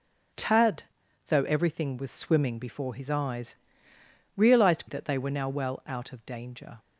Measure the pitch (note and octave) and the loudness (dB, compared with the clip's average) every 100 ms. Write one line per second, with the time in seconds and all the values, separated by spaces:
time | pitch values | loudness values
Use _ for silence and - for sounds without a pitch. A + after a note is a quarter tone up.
0 | _ _ _ - - A3 A#3 D3+ - _ | _ _ _ -8 2 4 4 0 -16 _
1 | _ _ _ D3 C3+ D3+ E3+ - C#3+ B2 | _ _ _ 0 2 0 0 -2 -4 -4
2 | C3+ - - D#3 C3+ A#2 A#2+ - C3 A#2 | -6 -6 2 2 2 -4 -8 -6 -8 -6
3 | C3+ D3 C#3 A#2+ A#2+ - _ _ _ _ | -4 -2 -2 -4 -8 -14 _ _ _ _
4 | _ _ _ - A3 B3 G3 E3 - C#3+ | _ _ _ 2 6 8 6 4 -4 -8
5 | - C3+ C#3 C#3 C3+ C#3 C3 C3 - B2+ | -4 -2 -2 -2 -2 -2 -4 -6 -8 -8
6 | - A#2+ - A#2 B2 B2 - A2 _ | -8 -14 -10 -10 -10 -12 -14 -16 _